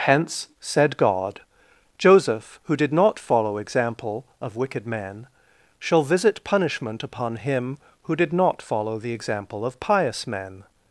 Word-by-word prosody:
"Hence," 145 +4 +3
said 145 -1 +2
God, 95 -2 +1 0.6
"Joseph, 185 - +5
who 150 -3 +1
did 150 0 +1
not 195 +7 +5
follow 110 -3 +1
example 115 +1 -3 0.2
of - - -8
wicked 130 -2 -5
men, 110 0 -8 0.5
shall 165 -3 +3
visit 185 +7 +2
punishment 150 - -1
upon 120 -2 -6
him 130 +2 -3 0.2
who 160 - -2
did 175 0 +1
not 180 0 +2
follow 110 +1 -3
the 120 +1 -6
example 105 -1 -6
of 125 0 -6
pious 200 -3 +1
men." 95 0 -9
125 Hz, 145 wpm, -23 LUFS, 110-160 Hz, 0.6 s, Joseph